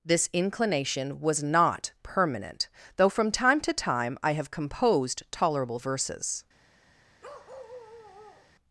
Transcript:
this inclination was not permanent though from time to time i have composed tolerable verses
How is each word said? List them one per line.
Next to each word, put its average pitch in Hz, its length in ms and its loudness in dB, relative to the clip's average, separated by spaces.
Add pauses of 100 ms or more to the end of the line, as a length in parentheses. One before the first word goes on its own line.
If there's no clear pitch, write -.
this 165 300 2
inclination 147 880 0
was 147 220 0
not 147 480 2 (100)
permanent 123 680 -2 (260)
though 190 140 6
from 220 220 2
time 254 300 4
to 330 120 -2
time 123 500 -2
i 151 100 2
have 151 160 -4
composed 147 720 0 (100)
tolerable 135 460 0
verses - 680 -4 (2250)